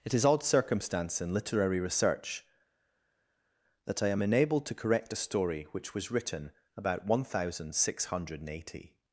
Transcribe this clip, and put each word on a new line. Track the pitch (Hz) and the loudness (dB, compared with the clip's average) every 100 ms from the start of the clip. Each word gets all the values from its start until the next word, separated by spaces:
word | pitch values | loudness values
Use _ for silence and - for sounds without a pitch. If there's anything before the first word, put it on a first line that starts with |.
It | 113 | 2
is | 123 | 4
odd | 139 147 | 6 4
circumstance | - 139 - 107 - 90 87 - | 6 4 4 -2 0 -2 -2 -4
in | 87 | 0
literary | 98 - 110 95 92 | -2 0 2 4 2
research, | 90 - 101 71 - - _ _ _ _ _ _ _ _ _ _ _ _ _ _ - | 0 2 2 2 -6 -10 _ _ _ _ _ _ _ _ _ _ _ _ _ _ -6
that | 101 | 0
I | 104 | 0
am | 101 | 2
enabled | 101 117 151 151 147 | 2 4 4 0 -2
to | |
correct | 113 113 113 - | -6 2 2 0
a | 107 | -8
story | - 104 90 78 76 | -2 0 0 -2 -6
which | 95 - | -10 -6
was | 104 92 | -8 -2
written | 120 - 80 73 _ _ | -4 -4 -8 -10 _ _
about | - 98 90 | -4 -2 -2
one | 98 117 | 0 0
thousand | 131 101 90 - 78 | 0 -2 -2 -4 -6
six | - - - | -2 -2 -2
hundred | - 90 82 78 76 | -4 -4 -4 -8 -8
eighty. | 78 - - - _ _ | -10 -10 -14 -16 _ _